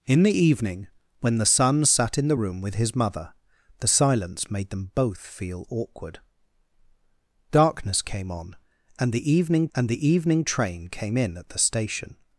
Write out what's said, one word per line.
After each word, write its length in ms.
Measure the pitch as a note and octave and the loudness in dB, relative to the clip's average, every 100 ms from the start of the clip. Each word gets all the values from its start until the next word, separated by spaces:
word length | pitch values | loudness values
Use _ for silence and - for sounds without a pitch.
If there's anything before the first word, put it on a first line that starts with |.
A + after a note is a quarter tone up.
In 180 | - C#3 | 4 4
the 140 | G3+ F#3+ | 4 6
evening 500 | E3+ C#3 G#2+ F#2 - _ _ _ | 4 4 -2 -6 -14 _ _ _
when 180 | B2 A2+ | 0 2
the 80 | |
son 400 | G#2 - C3 D3 | 2 4 4 4
sat 320 | D3 - A#2+ - | 4 2 2 0
in 100 | C#3+ | 0
the 100 | |
room 260 | C#3+ G2+ F#2 | 0 -2 -4
with 140 | G2 | -6
his 200 | F#2+ A2+ | -2 -2
mother, 380 | B2+ A2 F2 D#2+ _ _ _ _ - | 0 -2 -2 -12 _ _ _ _ -4
the 80 | A2+ | 0
silence 640 | - C#3 B2 F2+ F2 - | 4 4 2 -2 -10 -6
made 200 | G2+ G2 | -6 -6
them 220 | G2 F#2+ | -8 -4
both 240 | - B2+ F#2 | -2 -2 -4
feel 460 | - - F#2 F2+ - | -16 -10 -8 -8 -8
awkward. 500 | A2+ A#2 - D#2+ E2 _ _ _ _ _ _ _ _ _ _ _ _ _ | -8 -8 -10 -14 -16 _ _ _ _ _ _ _ _ _ _ _ _ _
Darkness 500 | D#3 D#3+ - - G2+ | 4 4 0 -4 -4
came 300 | - G2+ F#2 | -4 -8 -6
on 240 | E2+ E2+ F#2 _ _ _ - | -8 -10 -18 _ _ _ -4
and 120 | B2 | -2
the 200 | A#2+ C#3+ | 0 2
evening 360 | E3 E3 D#3+ D#3+ - | 2 4 2 2 0
and 120 | A#2+ | -2
the 200 | A#2 D3 | 0 2
evening 360 | F3 E3 D#3+ | 2 2 0
train 460 | D#3+ - G#2 F2 F2 | 0 -2 -4 -4 -12
came 280 | - G#2 A#2+ | -8 -4 -2
in 200 | A2+ E2+ | -2 -4
at 120 | - | -10
the 100 | - | -4
station. 580 | - A2+ A2 - - - _ | -2 -2 -4 -6 -10 -18 _